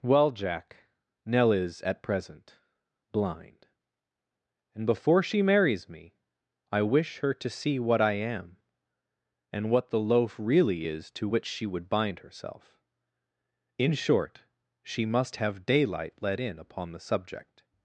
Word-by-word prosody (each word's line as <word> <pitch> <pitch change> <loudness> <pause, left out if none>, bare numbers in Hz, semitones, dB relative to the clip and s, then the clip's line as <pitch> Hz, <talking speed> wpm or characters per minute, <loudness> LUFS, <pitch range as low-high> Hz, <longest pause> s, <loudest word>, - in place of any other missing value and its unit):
"Well, 145 +4 +6
Jack, 95 -8 -6 0.5
Nell 120 0 +5
is 90 -4 -1
at - - -3
present - - -6 0.5
blind; 105 -3 -4 1.1
and 110 +1 -7
before 155 - +5
she 200 +3 +1
marries 195 - +4
me, - - -19 0.6
I 105 0 +2
wish 145 +10 +2
her 140 -1 0
to 125 - -6
see 145 +4 -2
what 115 -2 +2
I 105 -1 +5
am, 100 -4 -6 0.9
and 105 +1 -4
what 125 +1 +2
the 115 - +1
loaf 120 +1 +2
really 110 - +3
is 80 0 -7
to 105 - -5
which 115 +2 -1
she 110 - -5
would 90 -3 -6
bind 105 -4 0
herself. - - -16 1.0
In 135 +6 +3
short, 140 - +1 0.4
she 115 - -3
must 125 +3 0
have 100 -4 -3
daylight 140 +2 +1
let 100 +4 -2
in 100 -11 -6
upon 90 +1 -10
the 85 - -13
subject!" - - -6
110 Hz, 145 wpm, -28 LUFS, 100-125 Hz, 1.1 s, Well